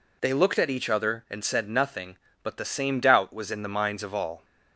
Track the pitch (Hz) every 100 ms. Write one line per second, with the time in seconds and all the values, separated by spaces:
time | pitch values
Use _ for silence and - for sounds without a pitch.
0 | _ _ 131 135 170 - 156 127 - 107
1 | 107 113 _ 107 101 123 104 117 139 98
2 | 90 92 _ _ 110 - 107 - 139 135
3 | 131 120 95 107 104 107 104 104 104 104
4 | 101 104 85 82 _ _ _